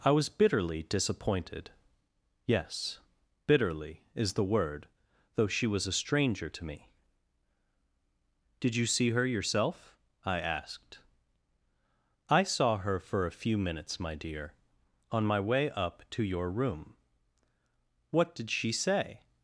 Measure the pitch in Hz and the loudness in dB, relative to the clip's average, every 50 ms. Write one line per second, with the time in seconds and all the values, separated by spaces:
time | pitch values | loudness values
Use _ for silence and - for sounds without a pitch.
0 | - 139 147 151 143 - - - 208 208 156 110 90 85 80 80 78 - - 98 | 4 4 4 4 2 0 2 2 4 4 4 2 0 0 -2 -4 -4 -2 0 0
1 | - - 101 - - 117 101 92 85 - - 80 - - - _ _ _ _ _ | 0 0 -2 -2 0 0 0 0 -2 -6 -12 -12 -12 -14 -20 _ _ _ _ _
2 | _ _ _ _ _ _ _ _ _ - 117 95 78 - - - - - - - | _ _ _ _ _ _ _ _ _ 0 0 0 0 -4 -10 -8 -8 -8 -10 -12
3 | _ _ _ _ _ _ _ _ _ - 147 139 117 90 80 78 76 76 82 - | _ _ _ _ _ _ _ _ _ 4 4 4 4 0 -2 -6 -8 -10 -14 -18
4 | _ _ _ - 113 95 - - 101 95 110 110 87 76 73 73 - _ _ _ | _ _ _ -2 -2 0 0 0 0 2 2 0 0 0 -4 -10 -14 _ _ _
5 | _ _ _ _ _ _ _ - 110 101 - - 123 113 101 95 90 95 90 - | _ _ _ _ _ _ _ 0 0 0 0 0 0 0 0 0 0 -2 -2 -4
6 | - - 143 147 143 131 101 - 85 78 - - 87 78 73 - - _ _ _ | -2 0 0 2 2 2 0 -2 -6 -10 -8 -10 -10 -10 -10 -12 -16 _ _ _
7 | _ _ _ _ _ _ _ _ _ _ _ _ _ _ _ _ _ _ _ _ | _ _ _ _ _ _ _ _ _ _ _ _ _ _ _ _ _ _ _ _
8 | _ _ _ _ _ _ _ _ _ _ _ _ - 123 113 120 117 113 - - | _ _ _ _ _ _ _ _ _ _ _ _ -2 0 2 2 0 2 2 2
9 | 123 120 113 123 123 127 123 101 92 - - 104 110 151 180 - - - _ _ | 2 2 2 2 0 0 -2 -2 -2 0 2 2 2 2 -2 -6 -20 -20 _ _
10 | _ _ _ _ _ 95 92 85 85 85 80 73 - - - - _ _ - - | _ _ _ _ _ -2 -2 -2 0 -2 -4 -4 -6 -10 -18 -18 _ _ -20 -20
11 | _ _ _ _ _ _ _ _ _ _ _ _ _ _ _ _ _ _ _ _ | _ _ _ _ _ _ _ _ _ _ _ _ _ _ _ _ _ _ _ _
12 | _ _ _ _ _ - 147 175 190 - - - 143 120 110 98 92 101 95 90 | _ _ _ _ _ 4 4 4 4 2 0 2 4 2 2 2 0 0 -2 -2
13 | - - - 98 90 82 - - - 117 110 101 95 87 82 78 78 - - - | -2 -2 0 0 0 0 -4 -4 -2 0 2 2 2 0 -2 -4 -8 -10 -8 -6
14 | 92 80 80 76 - 80 78 76 73 - - _ _ _ _ _ _ _ _ _ | -6 -6 -6 -6 -8 -8 -8 -8 -10 -12 -14 _ _ _ _ _ _ _ _ _
15 | _ _ - 113 107 104 104 101 98 104 123 135 147 147 - 104 92 87 - - | _ _ -2 0 2 2 2 2 2 2 2 2 2 0 -2 -4 -4 -4 -6 -10
16 | - _ - - 110 95 90 87 90 90 90 113 135 127 87 76 80 - - _ | -18 _ -4 -4 -2 -2 -2 -2 -2 -2 -2 -2 -2 -2 -2 -6 -10 -16 -20 _
17 | _ _ _ _ _ _ _ _ _ _ _ _ _ _ _ _ _ _ _ _ | _ _ _ _ _ _ _ _ _ _ _ _ _ _ _ _ _ _ _ _
18 | _ _ - 160 170 165 - - 117 110 - - - 113 110 - - 190 196 190 | _ _ 2 2 2 2 -2 -10 -6 -4 -4 -2 -2 -2 -2 0 0 0 0 0
19 | 113 - 107 - _ _ _ _ | -2 -4 -10 -18 _ _ _ _